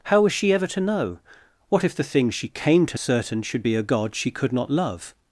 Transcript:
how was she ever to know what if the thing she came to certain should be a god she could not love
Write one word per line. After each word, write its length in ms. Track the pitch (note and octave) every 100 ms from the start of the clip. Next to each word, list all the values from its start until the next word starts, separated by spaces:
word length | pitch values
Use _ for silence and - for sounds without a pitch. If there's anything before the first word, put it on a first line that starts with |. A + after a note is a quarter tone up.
how 160 | - G#3
was 120 | G#3
she 180 | - G3+
ever 160 | F#3+ F#3
to 140 | -
know 380 | F#3 G#3+ G#2+ F2 _ - _ _ _
what 140 | G3
if 120 | F3+
the 80 | -
thing 260 | - C#3+ A#2+
she 160 | - A2+
came 380 | - D3 E3+ E3
to 100 |
certain 480 | - - A#2+ - A2
should 220 | G#2+ B2
be 120 | A2+
a 80 | A2
god 320 | G#2+ A#2+ A2
she 160 | - B2+
could 220 | - C3+
not 160 | B2 A#2
love 460 | D3 E3 F2 - _ _